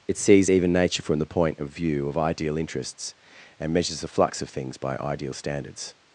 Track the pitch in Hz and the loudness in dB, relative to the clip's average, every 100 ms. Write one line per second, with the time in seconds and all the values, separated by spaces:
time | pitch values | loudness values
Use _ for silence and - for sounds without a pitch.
0 | - 95 - 101 92 95 87 90 90 - | -6 -2 8 8 8 4 4 4 2 0
1 | - 76 78 90 80 - 71 73 82 71 | -2 -2 0 0 0 -2 -10 -4 -2 -2
2 | 69 73 80 82 78 78 80 - - - | -2 -2 -2 -2 -4 -4 -4 -6 -8 -12
3 | - - _ - - _ 80 85 85 76 | -16 -16 _ -20 -20 _ 0 0 0 -6
4 | 82 - 90 - 76 - 65 67 67 65 | -6 0 0 0 -10 -8 -10 -8 -8 -6
5 | 73 71 69 65 - 71 69 - - - | -6 -6 -8 -8 -8 -8 -8 -14 -16 -18
6 | _ | _